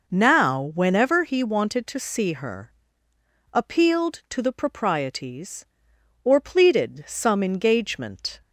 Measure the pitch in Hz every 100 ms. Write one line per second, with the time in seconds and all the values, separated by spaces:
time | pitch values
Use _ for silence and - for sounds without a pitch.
0 | _ 185 233 311 165 135 143 160 180 190
1 | 247 339 339 262 240 208 214 254 233 269
2 | - - 190 143 131 95 - _ _ _
3 | _ _ _ _ _ - - - 339 330
4 | 330 - _ - 247 - 294 - 214 156
5 | 135 - 131 123 185 - _ _ _ _
6 | _ _ 247 277 - 359 359 240 120 127
7 | - - 233 202 190 185 220 233 214 -
8 | 113 98 - - _